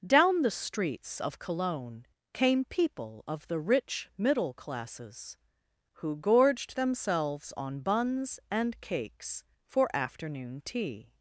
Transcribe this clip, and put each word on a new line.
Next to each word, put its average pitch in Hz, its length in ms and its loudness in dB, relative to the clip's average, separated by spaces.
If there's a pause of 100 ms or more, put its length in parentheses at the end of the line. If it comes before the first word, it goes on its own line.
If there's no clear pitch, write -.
Down 330 360 8
the 262 80 4
streets - 720 -4
of - 160 -4
Cologne 143 680 -4 (260)
came 262 320 2
people 113 600 -2
of 156 220 -6
the 165 100 0
rich 214 580 0
middle 208 360 0
classes, 117 840 -10 (600)
who 151 200 -4
gorged 240 640 4
themselves 175 840 -2
on 135 220 -6
buns 247 600 -2 (120)
and 226 280 -2
cakes - 640 -8 (220)
for - 300 2
afternoon 139 680 -4
tea. 123 580 -6